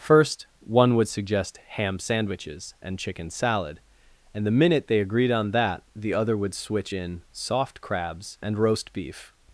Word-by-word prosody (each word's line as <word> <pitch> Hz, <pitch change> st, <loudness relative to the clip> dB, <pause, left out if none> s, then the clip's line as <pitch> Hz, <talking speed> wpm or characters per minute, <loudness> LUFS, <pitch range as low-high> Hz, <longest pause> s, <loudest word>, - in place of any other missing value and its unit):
First, 155 Hz, -1 st, +6 dB
one 125 Hz, +2 st, +6 dB
would 115 Hz, -2 st, +4 dB
suggest 100 Hz, -2 st, -2 dB
ham 95 Hz, -3 st, -3 dB
sandwiches 100 Hz, -10 st, -3 dB
and 95 Hz, +1 st, -8 dB
chicken 90 Hz, -3 st, -7 dB
salad, -, -, -1 dB, 0.5 s
and 105 Hz, 0 st, -3 dB
the -, -, +3 dB
minute 150 Hz, +6 st, +5 dB
they 110 Hz, -, +4 dB
agreed 115 Hz, +5 st, +2 dB
on 110 Hz, -4 st, +1 dB
that 115 Hz, -5 st, +1 dB
the 105 Hz, -1 st, -4 dB
other 110 Hz, +2 st, +2 dB
would 100 Hz, -3 st, -3 dB
switch 105 Hz, -2 st, -4 dB
in 90 Hz, -2 st, -6 dB
soft 130 Hz, +4 st, -2 dB
crabs 90 Hz, -1 st, -6 dB
and 105 Hz, 0 st, -3 dB
roast 110 Hz, 0 st, +1 dB
beef. -, -, -10 dB
105 Hz, 165 wpm, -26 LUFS, 95-115 Hz, 0.5 s, First